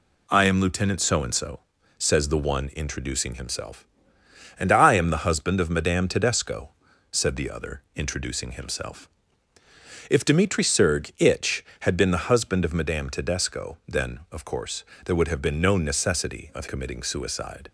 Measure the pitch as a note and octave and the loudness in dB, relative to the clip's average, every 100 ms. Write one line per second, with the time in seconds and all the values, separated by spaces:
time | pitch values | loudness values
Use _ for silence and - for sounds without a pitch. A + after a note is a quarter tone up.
0 | _ _ _ G2 G2 F#2+ F#2+ - G2 G2+ | _ _ _ 4 6 4 2 0 -2 -2
1 | - D#2+ B1+ - - B1+ _ _ _ _ | 0 0 0 -4 -4 -10 _ _ _ _
2 | - D#2 D2 D#2 C#2+ C2+ C#2 D2+ D2+ - | 2 2 2 0 0 -2 -4 -6 -8 -6
3 | C2 B1+ C2+ B1+ A#1+ - A1 - _ _ | -6 -4 -6 -8 -8 -8 -8 -16 _ _
4 | _ _ _ - - - F#2 A#2 D#3 G#2 | _ _ _ -20 -20 -4 4 8 8 8
5 | E2+ D#2 F2 D#2 - F#2 E2 E2 E2+ F2 | 4 2 0 0 0 0 0 0 2 0
6 | F2+ G2+ A#2 A#2+ - G#1+ - _ _ _ | 0 2 0 0 -4 -8 -10 _ _ _
7 | _ - D2 C2 B1+ A1+ - - _ - | _ -2 -2 -2 -8 -8 -12 -14 _ -8
8 | C#2+ - C2 - B1 C2+ - - - - | -6 -6 -6 -8 -10 -12 -10 -10 -10 -14
9 | - _ _ _ _ _ _ - - - | -20 _ _ _ _ _ _ -20 -20 -20
10 | - C#3+ - D3+ G3+ - - - F2 D2 | 0 2 4 4 4 2 0 4 4 2
11 | D2 - D#3+ - - - - - - F2+ | -4 2 4 4 -2 -4 -10 -4 -2 2
12 | F#2+ F2 - B2 - F#2+ E2+ E2+ D2+ D#2 | 2 2 2 0 2 0 0 -2 -2 -4
13 | C2+ C#2+ C#2+ F2 - - - - - - | -4 -6 -4 -2 -2 -6 -12 -14 -6 -4
14 | B1+ B1 - - - B1+ G#1+ - - - | -4 -8 -14 -14 -8 -8 -6 -10 -12 -14
15 | - F2+ D2 D2+ D#2 D2+ F2 G2 D2+ - | -2 0 2 0 -2 2 2 2 0 -2
16 | - E2+ C#2+ - - - - C2 B1+ A#1+ | -2 -2 -4 -8 -12 -12 -8 -8 -8 -8
17 | - D2 A1+ - - - - | -8 -6 -6 -8 -10 -14 -18